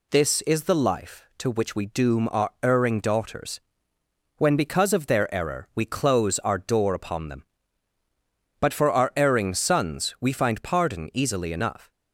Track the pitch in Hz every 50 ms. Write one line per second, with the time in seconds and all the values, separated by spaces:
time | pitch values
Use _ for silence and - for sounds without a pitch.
0 | _ _ - 143 147 - - - - - 160 156 - - 185 156 123 101 87 -
1 | - - - - _ _ _ - - 135 113 110 113 - - 107 104 101 _ -
2 | 127 120 117 113 113 110 - 107 104 - _ _ - 127 127 127 123 120 113 107
3 | - 110 104 110 107 - - - - - - - _ _ _ _ _ _ _ _
4 | _ _ _ _ _ _ _ _ 151 147 147 143 151 - - 180 196 202 - 190
5 | 147 - 131 104 104 - - 92 85 78 67 65 - _ _ 117 113 _ - -
6 | - 143 131 120 110 98 - - - 104 101 92 - - 120 110 101 101 92 87
7 | - - 87 82 80 76 71 71 - _ _ _ _ _ _ _ _ _ _ _
8 | _ _ _ _ _ _ _ _ _ _ _ _ - 143 - - 151 147 101 127
9 | 127 135 _ 143 143 139 127 117 101 95 92 - - - 180 165 107 82 73 69
10 | - - - _ - 131 131 - 135 120 113 - - - 180 180 175 151 107 85
11 | 78 - - 120 143 127 107 92 87 85 82 82 110 110 - - - _ _ _
12 | _ _